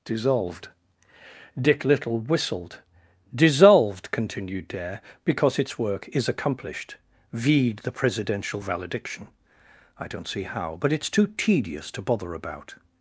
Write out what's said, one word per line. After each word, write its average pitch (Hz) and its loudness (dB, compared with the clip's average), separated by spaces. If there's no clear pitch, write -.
"Dissolved." 113 -2
Dick 143 2
Little 127 2
whistled. 110 -4
"Dissolved," 143 6
continued 95 -6
Dare, 90 -8
"because 147 2
its - -4
work 104 -4
is 131 -2
accomplished, - -6
vide 123 2
the 123 -4
Presidential 104 -2
valediction. 90 -8
I 85 -10
don't 87 -10
see 98 -6
how; 85 -6
but 143 0
it's - -4
too 208 4
tedious 92 0
to - -8
bother 95 -2
about." 78 -12